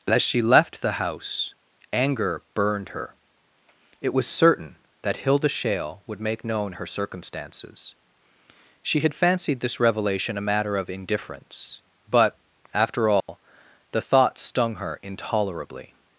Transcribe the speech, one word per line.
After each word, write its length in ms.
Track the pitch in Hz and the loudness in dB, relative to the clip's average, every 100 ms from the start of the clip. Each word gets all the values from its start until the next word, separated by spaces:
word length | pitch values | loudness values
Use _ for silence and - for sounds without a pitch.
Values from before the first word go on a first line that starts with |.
| - | 2
As 160 | 120 | 2
she 180 | - 123 | 4 2
left 400 | 113 131 165 - | 6 6 6 -4
the 120 | 113 | -4
house, 600 | 101 90 82 - - - _ _ _ _ | -2 -4 -4 -8 -6 -8 _ _ _ _
anger 500 | - 135 135 98 80 _ | -2 0 0 -2 -2 _
burned 340 | - 104 101 101 | 0 0 0 -6
her. 260 | - - _ _ _ _ _ _ _ _ _ | -10 -10 _ _ _ _ _ _ _ _ _
It 120 | 131 | -2
was 120 | 131 | 0
certain 520 | 123 - 165 82 78 - _ _ | 0 4 4 4 -4 -16 _ _
that 140 | 104 98 | -4 -2
Hilda 300 | 135 139 147 | 0 2 0
Shale 540 | - 113 98 78 87 - | -2 -2 -2 -4 -10 -12
would 120 | 98 | -6
make 240 | 107 110 | -4 -4
known 300 | 117 110 104 | -4 -2 -2
her 140 | 87 87 | -6 -8
circumstances. 1080 | - 101 92 - 80 76 - - - - - _ _ _ _ _ _ _ _ | -6 -6 -8 -10 -10 -10 -12 -12 -14 -14 -16 _ _ _ _ _ _ _ _
She 180 | - 151 | -2 0
had 140 | 147 | 0
fancied 460 | - 175 180 - 131 | 2 2 2 0 -2
this 200 | 123 - | -2 2
revelation 580 | 117 107 104 98 - 101 | 2 4 0 0 -2 -4
a 140 | 101 | 0
matter 240 | 104 104 101 | 0 0 -2
of 120 | 92 | -4
indifference; 920 | 95 95 104 - 69 _ - - - _ _ - | -8 -2 -4 -4 -14 _ -10 -10 -14 _ _ 2
but, 320 | 120 107 _ _ _ _ | 4 4 _ _ _ _
after 380 | 104 110 - 110 | 0 0 2 2
all, 320 | 101 - 85 _ - - _ _ | 2 0 -18 _ -20 -20 _ _
the 80 | 113 | -6
thought 380 | - 135 127 - | 4 4 4 0
stung 380 | - - 117 95 | -6 -2 -2 -2
her 220 | 90 76 | -8 -8
intolerably. 920 | 98 95 - 110 98 85 71 64 - _ _ | -10 -10 -2 0 0 -4 -8 -12 -14 _ _